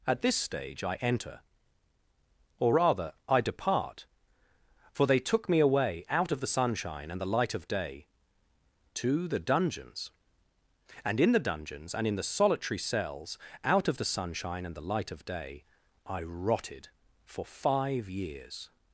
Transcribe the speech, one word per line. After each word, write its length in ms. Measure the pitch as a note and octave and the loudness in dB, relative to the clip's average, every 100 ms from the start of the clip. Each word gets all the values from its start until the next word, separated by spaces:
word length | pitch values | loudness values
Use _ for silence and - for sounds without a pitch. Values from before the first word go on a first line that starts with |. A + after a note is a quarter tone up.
| - | 0
At 140 | B2+ | 2
this 140 | B3+ | 2
stage 480 | - - D2 C2+ C#2+ | 0 -4 -6 -8 -4
I 120 | F#2 F#2+ | -4 0
enter 400 | B2 B2 - - _ _ _ _ _ _ _ _ _ _ _ _ | 0 0 -2 -14 _ _ _ _ _ _ _ _ _ _ _ _
or, 160 | A#2+ | 4
rather, 400 | D3 E3+ G#2 E2 _ - | 6 4 2 -2 _ 2
I 100 | C3 | 2
depart, 680 | A2+ - - F3 C#2 - - _ _ _ _ _ _ _ _ | 2 -2 0 0 -2 -12 -20 _ _ _ _ _ _ _ _
for 160 | - C#3 | 2 4
they 140 | C3 | 4
took 280 | - A3 - | 4 0 4
me 120 | E3 | 6
away 440 | C#3+ C#3 A#2+ E2+ - | 6 6 2 -2 -2
out 240 | D3 F3+ | 0 0
of 80 | C3+ | -2
the 120 | C3 | -2
sunshine 560 | - B2 G#2+ F2 D2+ D2+ | 2 2 0 -4 -8 -8
and 120 | F2+ | -4
the 80 | F#2 | 0
light 260 | A2+ B2 | 2 0
of 140 | G2+ - | -2 -2
day 400 | G2+ D#2+ C#2 - _ _ _ _ _ _ _ _ | -2 -2 -8 -18 _ _ _ _ _ _ _ _
to 320 | - B2 D3 F3+ | -4 0 0 0
the 120 | A2+ | -4
dungeons, 720 | E2 C#3+ F3+ - B1 - - _ _ _ _ _ _ _ _ - | 2 2 2 -2 -12 -14 -14 _ _ _ _ _ _ _ _ -4
and 160 | - G#2+ | 0 4
in 120 | F#3 | 6
the 60 | A#3 | 4
dungeons 540 | A2+ D#2 D2+ - E2+ | 0 -6 -8 -12 -8
and 140 | - A2 | -2 0
in 80 | |
the 80 | G2+ | 0
solitary 560 | - - G3+ F3 - G2+ | -2 2 2 2 -2 -6
cells, 580 | - A2+ E2+ C#2+ D#2 - - - | -2 -2 -2 -8 -12 -14 -16 -6
out 240 | - F#3 F#3 | 2 2 2
of 120 | C3 | -2
the 80 | |
sunshine 600 | G#2+ - F2 E2 F2+ F2+ | -2 -2 -4 -4 -6 -6
and 80 | F2+ | -6
the 80 | D#2 | -8
light 300 | D#2+ G#2+ F#2+ | -4 -4 -4
of 140 | D#2 | -10
day, 400 | - F2+ C#2 C#2 _ _ _ _ - | -8 -8 -8 -12 _ _ _ _ -8
I 160 | F#2 | -6
rotted 640 | E2+ E2+ G2 A2 - C2+ - _ _ _ | -6 -4 0 0 0 -14 -18 _ _ _
for 200 | _ - | _ -10
five 640 | F2+ - D3 C3+ C3+ C3 G2+ | -10 -2 0 2 0 -2 -4
years. 600 | F#2+ F2+ C#2 A#1+ - - _ _ | -6 -6 -8 -14 -14 -16 _ _